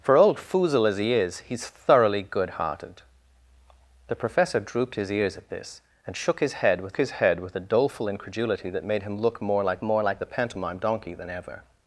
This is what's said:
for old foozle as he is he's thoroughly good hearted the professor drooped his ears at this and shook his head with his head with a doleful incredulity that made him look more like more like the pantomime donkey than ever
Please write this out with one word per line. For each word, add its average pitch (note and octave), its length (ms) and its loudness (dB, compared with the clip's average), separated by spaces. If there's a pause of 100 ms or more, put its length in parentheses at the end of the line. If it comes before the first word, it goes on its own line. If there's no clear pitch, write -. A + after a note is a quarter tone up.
for C3+ 160 6
old F3+ 200 6
foozle C#3+ 520 2
as G2 80 -2
he G#2+ 160 0
is F#2 260 0
he's - 280 -10
thoroughly G#2+ 560 4
good F#2+ 280 -2
hearted - 520 -6 (1040)
the A#2 80 -4
professor D3 440 0
drooped A#2+ 360 -4
his G2+ 160 -4
ears G2+ 260 0
at - 120 -20
this - 320 -12 (260)
and F#2+ 100 -10
shook - 220 -2
his C#3+ 140 0
head F#2+ 280 2
with F#2+ 160 -8
his C3+ 140 0
head F2+ 300 2
with F#2 160 -8
a F#2 40 -2
doleful A2 480 0
incredulity G2+ 600 -4
that F#2 140 -4
made G#2 180 -2
him G2+ 140 -8
look A2+ 240 -2
more G2+ 240 0
like F#2 160 0
more G#2+ 220 0
like G2+ 140 0
the G#2+ 80 -6
pantomime G2 540 -6
donkey G#2+ 340 -4
than F2 160 -12
ever F2+ 340 -12 (220)